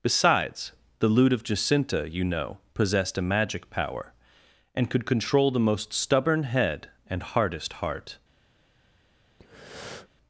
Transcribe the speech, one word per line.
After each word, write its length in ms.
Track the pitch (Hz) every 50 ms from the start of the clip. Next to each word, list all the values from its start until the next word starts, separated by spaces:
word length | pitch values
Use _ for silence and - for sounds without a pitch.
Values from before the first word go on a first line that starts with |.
| -
Besides, 680 | 127 - - - 175 147 95 80 - - - - - - _ _ _ _
the 100 | _ -
lute 260 | 110 107 123 131 131 127
of 100 | 113 -
Jacinta, 640 | - 107 95 - - 147 143 135 - - 80 76 78
you 140 | 82 90 92
know, 340 | 92 87 82 69 53 52 - _ _ _
possessed 440 | - 110 95 101 98 92 - -
a 40 | 95
magic 480 | 90 90 98 107 107 104 - 87 - _
power, 440 | - 95 78 67 65 57 - - _ _ _ _ _ _ _ _ _ _ _ _ _
and 160 | - 123 -
could 160 | - 123 117
control 460 | - 127 117 - - - 139 139 139
the 80 | 127 123
most 340 | 113 110 107 101 - - -
stubborn 520 | - - - 143 131 131 160 160 160 151
head 440 | 123 117 131 113 85 76 73 - - _ _ _
and 140 | - 98 90
hardest 520 | 82 - - 120 107 90 80 78 - - -
heart. 460 | - - 80 69 60 - - - - _ _ _ _ _ _ _ _ _ _ _ _ _ _ _ _ _ _ _ _ _ _ _ _ - _ - - - - - - - - - - - _ _ _ _